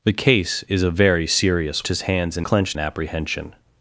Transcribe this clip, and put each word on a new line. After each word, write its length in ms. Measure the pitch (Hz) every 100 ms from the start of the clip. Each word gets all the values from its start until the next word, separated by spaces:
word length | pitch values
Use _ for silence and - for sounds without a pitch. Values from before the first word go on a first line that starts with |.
The 100 | -
case 500 | 101 - 120 85 - -
is 160 | 95
a 80 | 90
very 360 | 85 101 87 80
serious 580 | - 95 87 78 - -
his 160 | 90
hands 340 | - 92 85 85
in 100 |
clenched 380 | 82 104 98
and 80 | 78
apprehension. 760 | 76 - 78 80 76 - 78 - _ _